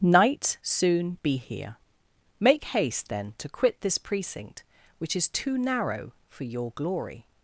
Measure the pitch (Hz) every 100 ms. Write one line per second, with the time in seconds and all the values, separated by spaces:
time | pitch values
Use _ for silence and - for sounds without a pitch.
0 | 180 180 226 294 - - - - 180 170
1 | 175 175 151 135 - 101 98 110 _ _
2 | _ _ _ _ 220 302 - 240 139 -
3 | - 104 104 - - - 247 - 196 -
4 | - 202 185 - - - _ _ _ _
5 | 156 180 - - 277 262 254 254 160 107
6 | - _ _ - 123 120 120 - 156 185
7 | 110 73 - _